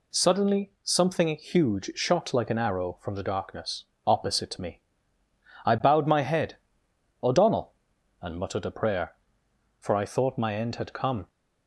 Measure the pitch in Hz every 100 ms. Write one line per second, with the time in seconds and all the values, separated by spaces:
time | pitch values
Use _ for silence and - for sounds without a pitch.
0 | _ - 175 190 202 202 202 _ - -
1 | 185 185 165 151 - 180 135 101 - -
2 | - 175 - 127 113 113 113 92 90 -
3 | - 98 95 95 - 92 - - - _
4 | - 107 101 - 92 - 87 - _ _
5 | _ _ _ _ _ - - 113 139 151
6 | 147 151 131 160 107 - _ _ _ _
7 | _ _ 120 135 214 110 - _ _ _
8 | _ _ 87 82 95 107 95 - 110 95
9 | 82 _ _ _ _ _ _ _ - 104
10 | 101 - 131 123 113 104 117 - 110 -
11 | 131 120 82 _ _ _